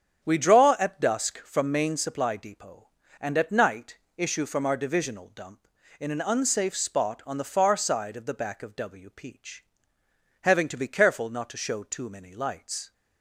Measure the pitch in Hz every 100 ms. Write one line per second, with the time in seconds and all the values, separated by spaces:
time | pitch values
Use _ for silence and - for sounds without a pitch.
0 | _ _ - 160 156 226 285 240 190 -
1 | 131 110 - - - - 139 147 156 156
2 | - 156 123 107 104 98 98 92 _ _
3 | _ - 143 143 165 214 196 110 - -
4 | _ - 170 - 143 147 139 135 135 170
5 | 139 104 90 - 92 104 _ _ _ -
6 | 147 151 170 240 262 - 190 - - 147
7 | 107 113 - 139 135 190 190 202 - 123
8 | 104 110 117 127 110 - 113 104 107 95
9 | 95 - 131 - - - _ _ _ _
10 | _ _ _ _ 180 175 156 127 131 -
11 | 202 - 113 120 113 - - 107 101 -
12 | 120 98 92 95 135 87 - - - _
13 | _ _